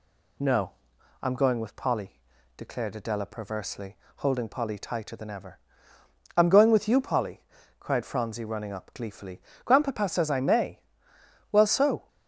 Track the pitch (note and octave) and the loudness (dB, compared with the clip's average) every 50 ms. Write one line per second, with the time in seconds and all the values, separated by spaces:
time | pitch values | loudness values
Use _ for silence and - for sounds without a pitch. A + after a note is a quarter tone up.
0 | _ _ _ _ _ _ _ _ C#3 C#3 B2+ A2 G2 - _ _ _ _ _ _ | _ _ _ _ _ _ _ _ 0 0 2 0 0 -2 _ _ _ _ _ _
1 | _ _ _ _ - C3 B2+ A#2 C3+ C3 B2 A#2 A2+ G#2+ _ - - C3 A#2+ A2 | _ _ _ _ -6 -6 0 2 2 2 2 -2 -4 -8 _ -4 -2 -2 -2 -2
2 | G2 - _ _ _ _ _ _ _ _ _ - A2+ - - B2+ A#2 G#2 F#2+ G#2+ | -4 -10 _ _ _ _ _ _ _ _ _ -16 -14 -10 -6 -6 -6 -4 -6 -8
3 | - A#2 G#2+ G#2 G2+ - - - G#2 - A2 G#2+ G2+ - - - G2+ G2 - _ | -4 -4 -2 -2 -4 -6 -8 -12 -8 -6 -6 -6 -6 -8 -10 -10 -12 -12 -12 _
4 | _ _ _ _ - C#3+ C3+ B2 A#2 G#2 - - A#2+ A2 G#2+ G2 - - B2 A#2 | _ _ _ _ -2 -2 -2 -2 -4 -6 -6 -6 -6 -4 -6 -8 -8 -8 -8 -8
5 | G#2+ - A#2 G#2+ A2 G#2+ G#2 G2 G2 F#2 F2 _ _ _ _ _ _ - - _ | -8 -10 -12 -12 -10 -10 -10 -12 -12 -16 -20 _ _ _ _ _ _ -20 -20 _
6 | _ _ _ _ _ _ - - E3+ F3 F3 G3+ A3 A3+ A3+ G#3 - G#3+ A#3 C4+ | _ _ _ _ _ _ 2 4 4 8 8 8 8 8 6 4 4 4 2 2
7 | C4 - E3+ C3+ G#2+ F#2 F2 - _ _ _ - - _ _ _ - - C#3 B2 | 2 2 0 0 0 -2 -8 -12 _ _ _ -20 -20 _ _ _ -4 -2 -2 -2
8 | A2+ - - C3 A#2 A2+ G#2 A#2+ A2+ G#2+ A2 G#2+ G#2+ G2+ G2+ F#2 - - _ - | -2 -2 -2 -2 -2 -2 -4 -8 -6 -6 -4 -6 -4 -6 -6 -8 -10 -12 _ -8
9 | A#2+ G#2+ - - G#2 F#2 F2+ - _ - - - _ - B3 D4 D4+ C#4+ - - | -8 -8 -8 -10 -12 -12 -12 -12 _ -20 -20 -20 _ 2 2 4 4 0 -2 -2
10 | G#3+ F3+ - - D#3+ C#3+ C#3+ C3 C3 D3+ G#3 A#3+ G3 F#2+ F2 _ _ _ _ _ | -4 -2 0 -2 -2 0 -2 -2 2 2 2 2 0 -4 -8 _ _ _ _ _
11 | _ _ _ _ - _ _ _ _ _ - G#3 G#3+ G3+ - - C#4 D4 G3+ - | _ _ _ _ -20 _ _ _ _ _ 4 4 4 4 2 0 2 0 0 -4
12 | _ _ _ _ _ | _ _ _ _ _